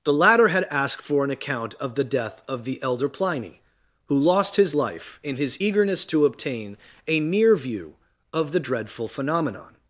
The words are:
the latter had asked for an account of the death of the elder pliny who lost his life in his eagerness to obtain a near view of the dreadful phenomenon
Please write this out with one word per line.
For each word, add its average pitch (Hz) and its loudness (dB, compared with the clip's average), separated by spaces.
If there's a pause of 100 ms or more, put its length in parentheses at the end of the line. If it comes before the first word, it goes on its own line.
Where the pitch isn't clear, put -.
the 147 2
latter 214 6
had 180 2
asked 143 -2
for 143 0
an 139 -2
account 131 -6
of 131 -6
the 139 -2
death 117 -4
of 123 -8
the 131 -6
elder 127 -2
pliny 139 -4 (460)
who 143 2
lost 180 4
his 175 4
life 113 -4
in 143 -6
his 135 -2
eagerness 196 0
to 147 2
obtain 110 -4 (320)
a 160 0
near 202 4
view 110 -6 (400)
of 156 -2
the 170 0
dreadful 117 -4
phenomenon 143 -4 (140)